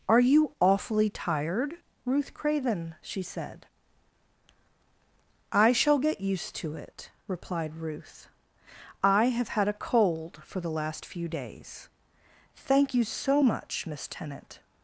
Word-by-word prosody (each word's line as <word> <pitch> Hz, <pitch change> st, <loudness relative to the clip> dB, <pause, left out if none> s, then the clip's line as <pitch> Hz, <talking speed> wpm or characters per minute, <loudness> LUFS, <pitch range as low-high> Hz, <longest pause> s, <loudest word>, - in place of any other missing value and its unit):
"Are 225 Hz, +2 st, +8 dB
you 285 Hz, +4 st, +5 dB
awfully 205 Hz, +3 st, +3 dB
tired, 180 Hz, -, -2 dB, 0.3 s
Ruth 270 Hz, +2 st, 0 dB
Craven?" 240 Hz, -, -2 dB
she 195 Hz, -, -5 dB
said. 180 Hz, -, -9 dB, 1.8 s
"I 220 Hz, +3 st, +7 dB
shall 290 Hz, +4 st, +4 dB
get 300 Hz, -6 st, 0 dB
used 195 Hz, -2 st, -3 dB
to 155 Hz, -1 st, -5 dB
it," -, -, -13 dB, 0.2 s
replied 170 Hz, -4 st, -5 dB
Ruth. 160 Hz, -2 st, -9 dB, 0.8 s
"I 195 Hz, +3 st, +6 dB
have 245 Hz, -2 st, 0 dB
had 205 Hz, -3 st, +1 dB
a 210 Hz, -, +1 dB
cold 170 Hz, -9 st, 0 dB
for 185 Hz, -, -6 dB
the 170 Hz, -2 st, -4 dB
last 155 Hz, 0 st, -4 dB
few 170 Hz, -1 st, -6 dB
days. 165 Hz, 0 st, -9 dB, 0.7 s
Thank 270 Hz, -1 st, +2 dB
you 245 Hz, -2 st, +3 dB
so 275 Hz, +6 st, +1 dB
much, 245 Hz, -8 st, +1 dB
Miss 150 Hz, -4 st, -7 dB
Tennant!" 150 Hz, -5 st, -10 dB
200 Hz, 130 wpm, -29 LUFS, 165-250 Hz, 1.8 s, Are